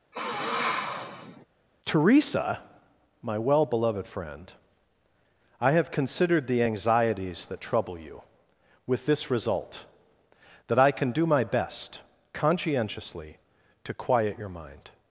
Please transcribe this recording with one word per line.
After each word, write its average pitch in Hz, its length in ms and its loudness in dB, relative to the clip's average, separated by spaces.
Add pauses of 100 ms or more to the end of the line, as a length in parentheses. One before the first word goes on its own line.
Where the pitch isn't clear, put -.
(1800)
"'Teresa, 170 760 2 (600)
my 110 160 -4
well 139 280 4
beloved 113 420 0
friend, 80 480 -10 (1040)
I 127 140 4
have 165 180 2
considered 156 560 0
the 123 160 2
anxieties 110 880 0
that 92 140 -10
trouble 92 380 -2
you, 76 220 -16 (640)
with 127 200 -2
this - 260 0
result: 104 540 -2 (840)
that 117 120 4
I 135 120 8
can 139 200 0
do 156 140 2
my 147 180 4
best, - 580 -4 (320)
conscientiously, 123 1040 -2 (460)
to 107 100 -8
quiet 113 440 0
your 104 120 -10
mind. 78 420 -16 (200)